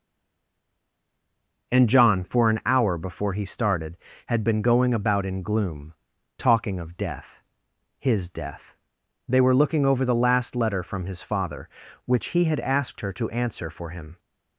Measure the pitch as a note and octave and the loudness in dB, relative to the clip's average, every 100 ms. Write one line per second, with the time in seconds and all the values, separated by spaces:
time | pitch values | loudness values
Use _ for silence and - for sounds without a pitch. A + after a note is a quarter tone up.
0 | _ _ _ _ _ _ _ _ _ _ | _ _ _ _ _ _ _ _ _ _
1 | _ _ _ _ _ _ _ B2+ A#2+ B2+ | _ _ _ _ _ _ _ 4 6 6
2 | A#2 F#2+ F2+ B2 A2+ A2 - C3 G#2+ E2+ | 6 4 0 2 2 2 0 0 2 0
3 | F2+ - G2+ F#2+ G2 - A2 F2+ D#2+ E2 | -4 -4 -4 -2 -6 -2 0 0 -4 -12
4 | - - - A#2 A2 A2 A#2+ A#2+ B2+ A#2 | -20 -20 -4 -2 0 0 2 2 2 0
5 | G#2 G2+ F#2+ F#2+ F#2 A2 G2 D2+ D2+ - | 0 0 0 -4 -2 0 -2 -4 -12 -18
6 | _ _ _ - - A#2 G#2+ F#2 E2 F2 | _ _ _ -2 2 2 0 -6 -8 -6
7 | F#2+ C#2 - - _ _ _ _ _ _ | -6 -6 -14 -20 _ _ _ _ _ _
8 | C3+ G#2+ F2 - D2 C#2+ - _ _ _ | 0 0 -2 -6 -8 -10 -20 _ _ _
9 | _ _ - C3 B2+ B2+ D3 D#3 C#3 C3 | _ _ -2 2 4 4 2 2 2 2
10 | B2 A#2+ B2 B2+ A#2+ B2 A2+ G2 F2 F#2+ | 0 2 2 2 0 -2 -2 -2 -4 -6
11 | F2+ F#2 - G2+ F2 C#2+ C#2+ - - - | -4 -8 -4 -4 -2 -6 -12 -18 -20 -18
12 | - B2 - F3 E3 D3+ - C3+ C3 - | -2 -2 0 0 2 0 0 -2 -2 -6
13 | G2+ - A2+ A#2 A#2+ - E2 - E2+ E2+ | -8 -4 -4 -2 -4 -4 -8 -8 -8 -8
14 | D#2 E2 _ _ _ | -12 -16 _ _ _